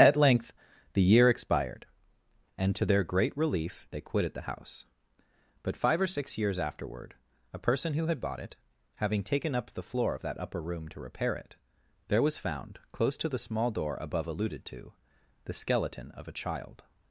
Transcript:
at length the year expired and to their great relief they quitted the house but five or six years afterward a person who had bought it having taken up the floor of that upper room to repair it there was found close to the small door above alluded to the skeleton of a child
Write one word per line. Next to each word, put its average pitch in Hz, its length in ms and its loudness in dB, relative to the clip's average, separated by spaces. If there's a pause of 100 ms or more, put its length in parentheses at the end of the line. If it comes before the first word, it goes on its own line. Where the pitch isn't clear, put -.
at 139 160 8
length 135 340 6 (420)
the 98 80 4
year 113 280 8
expired 71 560 -2 (720)
and 98 180 2
to 98 120 0
their 98 160 4
great 95 340 0
relief 101 540 -2
they 76 100 -6
quitted 92 320 0
the - 160 -8
house - 380 -10 (760)
but - 160 -4
five 151 240 2
or 190 60 2
six - 320 -4
years 101 180 0
afterward 62 560 -6 (400)
a - 80 -10
person 139 320 0
who 160 140 0
had 156 120 -2
bought 67 200 -6
it 85 160 -10 (400)
having 104 280 0
taken 143 300 0
up 123 220 -4
the 92 100 -6
floor 113 300 0
of - 80 -10
that 73 160 -4
upper 90 200 -4
room 80 280 -4
to 78 120 -12
repair 76 360 -4
it - 200 -14 (520)
there 110 160 4
was 147 160 0
found 78 400 -6 (120)
close 123 260 0
to - 120 -2
the 123 80 -2
small 113 320 0
door 80 320 -2
above 80 240 -2
alluded 82 400 -4
to - 280 -12 (520)
the - 80 -6
skeleton 87 600 0
of - 140 -12
a - 80 -12
child - 480 -6 (280)